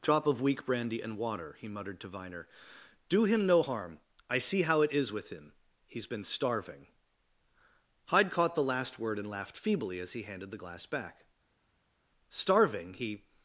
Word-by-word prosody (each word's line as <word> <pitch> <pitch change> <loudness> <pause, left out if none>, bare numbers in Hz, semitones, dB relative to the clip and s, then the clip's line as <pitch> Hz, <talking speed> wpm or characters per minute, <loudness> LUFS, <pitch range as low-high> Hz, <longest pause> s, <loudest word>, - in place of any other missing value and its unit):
"Drop 150 0 +3
of 140 -4 +2
weak 140 0 +1
brandy 120 -2 -1
and 110 0 -7
water," 110 0 -6
he 115 - -11
muttered 100 -3 -9
to - - -11
Viner. 90 -3 -12 0.6
"Do 200 +7 +5
him 215 -1 +3
no 175 -2 +7
harm 100 - -2 0.3
I 125 - +3
see 180 +9 +5
how 160 -2 +4
it 150 -1 +2
is 140 -6 +1
with 105 -1 -8
him 75 -1 -15 0.3
he's - - -7
been - - -8
starving." 70 0 -2 1.2
Hyde 195 -2 +5
caught 170 -1 +2
the 140 -3 +2
last 130 0 -1
word 110 -2 -3
and 105 0 -8
laughed 100 -1 -8
feebly 200 - -2
as 90 - -6
he 115 - -5
handed 100 -1 -11
the - - -10
glass - - -7
back. - - -8 1.0
"Starving!" 90 +2 +3
he 105 -1 -7
115 Hz, 180 wpm, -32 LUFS, 100-150 Hz, 1.2 s, no